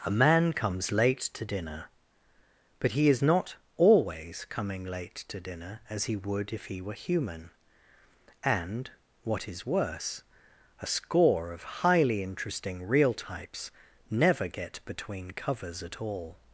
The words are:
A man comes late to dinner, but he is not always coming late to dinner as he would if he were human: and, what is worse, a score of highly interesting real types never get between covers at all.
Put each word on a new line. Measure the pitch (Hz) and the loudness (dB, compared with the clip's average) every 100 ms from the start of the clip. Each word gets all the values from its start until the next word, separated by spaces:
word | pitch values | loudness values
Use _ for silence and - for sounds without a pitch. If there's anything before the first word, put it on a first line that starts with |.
A | 87 | 0
man | 104 139 165 170 | 4 6 6 4
comes | 156 107 92 - | 0 -2 -2 0
late | 104 123 131 | 2 2 2
to | - - | -6 -8
dinner, | 107 98 82 78 - _ _ _ _ _ _ _ _ _ | -6 -4 -6 -10 -14 _ _ _ _ _ _ _ _ _
but | 120 | 0
he | 131 151 | 4 4
is | 127 | 6
not | 139 180 - - _ - | 6 4 2 -16 _ 6
always | 180 208 98 80 85 87 | 8 8 6 -6 -10 -12
coming | - - 101 95 | -8 -4 -4 -4
late | 92 90 90 - - | -4 -6 -8 -12 -10
to | 101 | -10
dinner | 90 85 87 110 - | -8 -10 -10 -12 -8
as | 107 | -6
he | - | -2
would | 104 98 101 104 | -2 -2 -2 -2
if | 107 - | -6 -6
he | 95 | -6
were | 92 | -6
human: | 104 - 175 110 82 85 _ _ _ _ _ _ _ _ _ | -8 -2 0 0 -6 -12 _ _ _ _ _ _ _ _ _
and, | 135 101 85 113 131 - _ _ | 0 0 0 -6 -8 -14 _ _
what | 113 104 - | -2 -2 -2
is | 87 | -8
worse, | 127 185 104 80 - - _ _ _ _ _ _ | -2 0 0 -4 -8 -10 _ _ _ _ _ _
a | - | -6
score | - - 170 165 90 85 | -6 0 4 4 4 -2
of | 82 | -10
highly | - - 180 180 135 107 | -12 0 4 6 4 2
interesting | 95 92 104 - 98 90 | -2 -6 -6 -6 -6 -6
real | 92 135 139 | 2 4 4
types | 110 - 95 - - - _ - _ _ | 2 -8 -10 -10 -12 -14 _ -20 _ _
never | 107 170 - 92 | 2 4 4 -2
get | - 85 - | -6 -10 -10
between | - 98 - 98 90 | -10 -10 -8 -10 -10
covers | - - 131 87 85 | -6 -4 -4 -6 -8
at | 85 - | -10 -8
all. | 110 98 82 82 _ | -6 -6 -8 -14 _